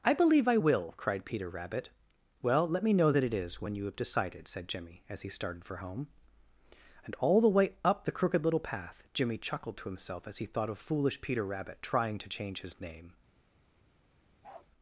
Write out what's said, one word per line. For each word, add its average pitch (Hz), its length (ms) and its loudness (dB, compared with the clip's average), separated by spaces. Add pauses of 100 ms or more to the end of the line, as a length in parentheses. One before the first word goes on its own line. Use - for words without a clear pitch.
"I 262 100 6
believe 302 340 6
I 240 100 4
will!" 147 400 4
cried 98 300 -4
Peter 95 240 -6
Rabbit. 87 400 -8 (520)
"Well, 135 240 4
let 175 180 -2
me 220 100 4
know 160 180 6
that 135 140 4
it 117 100 0
is 90 260 -4
when 107 140 -4
you 101 120 -4
have 98 100 -6
decided," 95 520 -4
said 90 200 -10
Jimmy, 87 420 -10
as 101 140 -8
he 98 60 -8
started 87 360 -8
for 92 120 -10
home. 95 300 -8 (960)
And - 120 -10
all 175 260 4
the 226 80 6
way 196 340 2
up 190 200 2
the - 80 -2
Crooked 175 320 0
Little 160 160 2
Path, - 420 -8 (100)
Jimmy 117 280 0
chuckled - 380 -6
to - 120 -8
himself 90 380 -8
as 101 100 -12
he 110 80 -4
thought 110 240 -4
of 104 80 -8
foolish 143 420 0
Peter 117 240 -2
Rabbit 95 380 -8
trying 113 380 0
to 101 100 -12
change 98 320 -8
his 90 180 -12
name. 85 360 -14 (1700)